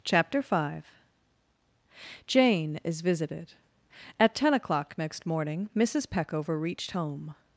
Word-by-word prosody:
CHAPTER 175 +11 +3
five 155 - -2 1.4
JANE 195 -13 +4
IS 165 -1 -4
VISITED 170 -2 -2 0.7
At 225 0 +6
ten 295 +1 +4
o'clock 150 - -1
next 155 +1 -6
morning 160 +4 -3
Missus 235 +6 +2
Peckover 160 -1 -3
reached 165 +3 -5
home. 155 -3 -6
165 Hz, 110 wpm, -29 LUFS, 155-215 Hz, 1.4 s, At